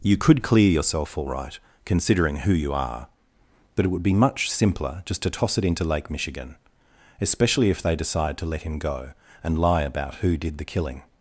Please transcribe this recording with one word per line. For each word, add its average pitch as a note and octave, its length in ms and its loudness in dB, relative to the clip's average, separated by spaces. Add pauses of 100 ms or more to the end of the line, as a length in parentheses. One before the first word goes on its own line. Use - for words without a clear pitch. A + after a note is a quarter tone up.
You G2+ 140 4
could C#3 240 6
clear G#2+ 280 6
yourself D2+ 460 0
all C#2 140 -4
right, C2 300 -8 (260)
considering E2 540 2
who F2+ 160 0
you D2 180 0
are. B1+ 360 -6 (680)
But F#2+ 80 2
it F#2 60 2
would F2+ 120 -2
be F#2+ 120 2
much A#2+ 360 2
simpler F2 540 -2
just - 200 -8
to F#2 60 0
toss - 300 -2
it - 80 -2
into F2 180 0
Lake D#2 280 -2
Michigan, C#2 440 -10 (640)
especially A#2 520 2
if F2 100 -2
they E2+ 140 2
decide D#2 420 -2
to - 80 -8
let D#2+ 160 -4
him D#2 160 -6
go C2+ 360 -6 (300)
and D#2+ 140 0
lie E2+ 240 4
about C#2+ 340 -4
who F2 220 0
did D2+ 220 -6
the D2 60 -10
killing." C2+ 360 -6 (200)